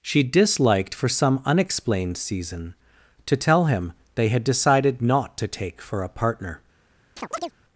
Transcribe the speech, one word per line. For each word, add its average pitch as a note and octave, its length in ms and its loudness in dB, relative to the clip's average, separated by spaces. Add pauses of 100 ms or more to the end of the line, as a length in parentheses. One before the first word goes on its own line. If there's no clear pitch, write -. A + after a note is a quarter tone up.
She - 220 2
disliked, B2+ 720 2
for - 120 -2
some C3+ 380 2
unexplained A2+ 720 0
season, F2 580 -8 (500)
to D3 100 2
tell E3 300 2
him F2+ 260 -2 (240)
they A2+ 140 2
had A#2 140 0
decided C3+ 580 2
not B2+ 360 0
to G#2 100 -4
take - 340 -10
for G2+ 200 -6
a F#2 60 -6
partner. G2+ 540 -4 (1120)